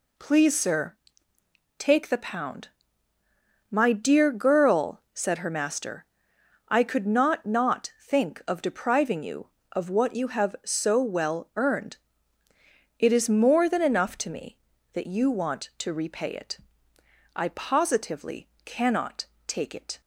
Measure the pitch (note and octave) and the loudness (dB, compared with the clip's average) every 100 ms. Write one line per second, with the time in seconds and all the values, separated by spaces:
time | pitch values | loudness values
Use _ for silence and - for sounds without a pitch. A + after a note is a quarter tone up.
0 | _ _ - D4+ D#4 - F#3+ D#3 C#3+ _ | _ _ 2 6 6 2 0 0 -2 _
1 | _ _ _ _ _ _ _ _ - D4+ | _ _ _ _ _ _ _ _ 2 2
2 | D4 A#3 - F3+ C#3+ - - _ _ _ | 2 -4 -4 -10 -10 -12 -18 _ _ _
3 | _ _ _ _ _ _ _ G#3 A#3+ G#3+ | _ _ _ _ _ _ _ 2 2 2
4 | B3 D4 D4+ A3 B3+ D4+ C#4 E3+ E2+ - | 4 4 4 2 2 4 4 4 0 -8
5 | _ - - E3 F3 D#3+ D3 - - A2+ | _ -8 -4 -4 -4 -4 -6 -8 -10 -12
6 | _ _ _ _ _ _ _ A3 A#3+ C4 | _ _ _ _ _ _ _ 0 2 0
7 | G3+ A3 C#4+ - G#3 A3+ B3 - - _ | 0 2 2 0 -2 0 0 -2 -8 _
8 | - C#4 F3+ - - F3+ F3+ - - B3+ | -2 0 0 -6 -6 -4 -4 -4 0 2
9 | C4 E3+ A2+ D2 - _ _ F#3+ F3 G3 | 2 -2 -6 -10 -12 _ _ -6 0 0
10 | B3 A#3 B3+ A3+ G3+ - - - G#3+ A3+ | 0 -2 -4 0 -2 -2 -8 -2 2 2
11 | B3+ F3 D#3 E3 - - C4+ G3+ - - | 2 -2 -2 -4 -6 -2 -2 -2 -8 -18
12 | _ _ _ _ _ _ _ _ _ _ | _ _ _ _ _ _ _ _ _ _
13 | A#3 A#3+ A#3 G#3+ A#3+ D#4 E4+ F4 D#4+ G#3 | 4 4 2 4 6 6 4 2 2 2
14 | F#3+ - - D#3+ - _ _ _ _ F3 | 0 -4 -10 -10 -14 _ _ _ _ -8
15 | E3+ F#3+ C4+ A3 D#3+ C3+ - _ F3+ D#3+ | -6 0 0 0 -4 -4 -10 _ -6 -4
16 | E3 - D#3+ - - - _ _ _ _ | -6 -6 -8 -8 -12 -16 _ _ _ _
17 | _ _ _ - F3 - - C#4 E4+ A3+ | _ _ _ -6 -6 -6 0 0 2 0
18 | - D#3 - - - _ - - B3 G3+ | -2 -10 -10 -12 -16 _ -18 -2 0 0
19 | C3 - - _ - - C#3+ - - - | -2 -10 -16 _ -10 -8 -6 -10 -14 -16